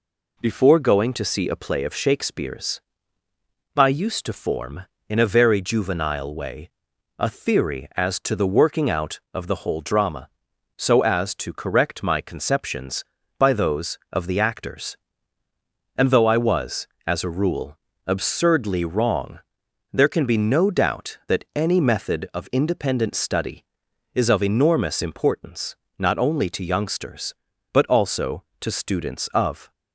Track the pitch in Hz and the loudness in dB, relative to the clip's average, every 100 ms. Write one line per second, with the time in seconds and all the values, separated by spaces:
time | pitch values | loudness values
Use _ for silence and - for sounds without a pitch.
0 | _ _ _ _ 117 - 131 160 127 101 | _ _ _ _ -4 4 6 6 6 2
1 | 117 127 101 - 90 - - 76 73 - | 2 -2 -4 -2 -2 -4 -4 -2 -2 -2
2 | 139 139 - - 67 - - - _ _ | 0 0 -2 -6 -8 -6 -8 -8 _ _
3 | _ _ _ _ _ _ _ 147 135 143 | _ _ _ _ _ _ _ 2 2 2
4 | 214 - - - - 65 60 76 - _ | -4 -6 -8 -6 -4 -4 -6 -12 -14 _
5 | _ 107 113 117 120 104 92 113 95 85 | _ 0 4 6 6 4 0 -2 -2 -2
6 | 78 71 71 76 69 65 82 _ _ _ | -2 -2 -6 -8 -8 -10 -16 _ _ _
7 | _ - 107 - - 208 87 67 67 - | _ -4 -4 -4 0 0 0 -4 -8 -4
8 | 92 98 - 98 95 101 151 - 139 80 | -2 -4 -6 -2 2 4 4 2 0 0
9 | 78 - _ 90 87 95 - 80 80 107 | -4 -10 _ -8 -4 -4 -2 -6 0 0
10 | 98 71 - _ _ _ _ - - 123 | 0 -4 -14 _ _ _ _ -8 4 4
11 | 110 90 98 - - - 98 107 147 - | 4 0 -2 -6 -10 -6 0 0 0 -4
12 | 90 78 - 82 - 139 - 65 65 - | -2 -2 -4 -10 -2 -2 -2 -8 -8 -10
13 | - _ _ _ 135 110 85 76 85 - | -12 _ _ _ 2 4 0 0 -6 -12
14 | _ - 87 92 110 113 - 71 - - | _ -6 -2 -2 -2 -4 -14 -12 -14 -14
15 | _ _ _ _ _ _ _ _ _ - | _ _ _ _ _ _ _ _ _ -2
16 | 131 123 110 117 117 82 62 - - _ | 4 4 4 4 2 0 -2 -10 -14 _
17 | - 87 90 85 98 69 69 - _ _ | -4 -4 -4 0 0 0 -6 -12 _ _
18 | - 98 - - 170 156 104 92 85 92 | -4 -4 -4 0 2 2 0 -2 -2 0
19 | 117 78 64 - _ _ _ _ _ - | 0 0 -4 -14 _ _ _ _ _ 2
20 | 147 170 127 110 107 139 196 175 87 53 | 2 2 2 2 2 2 2 2 0 0
21 | - - - 92 - - 165 180 131 107 | -10 -16 -2 -2 -2 -4 2 2 4 0
22 | - 80 87 87 87 131 156 - 139 131 | 0 -4 -2 -8 -4 -2 -2 -2 -2 -2
23 | 110 - - 87 69 67 _ _ _ _ | -2 -2 -2 -2 -4 -10 _ _ _ _
24 | _ - 117 101 98 110 151 160 85 - | _ 0 2 2 2 4 4 2 0 -2
25 | 85 - 147 98 - 80 - - _ - | -6 0 0 0 -8 -12 -12 -14 _ -2
26 | 92 92 127 160 92 - 87 92 101 - | 0 2 0 0 -2 -4 -2 -2 -2 -6
27 | - - - - _ _ _ 131 - 123 | -10 -10 -12 -12 _ _ _ 0 4 2
28 | 101 - 67 80 _ _ 113 - - 92 | 2 -2 -4 -6 _ _ -8 -6 -4 -4
29 | 73 69 - 113 90 73 - _ _ | -4 -8 -2 0 0 -4 -18 _ _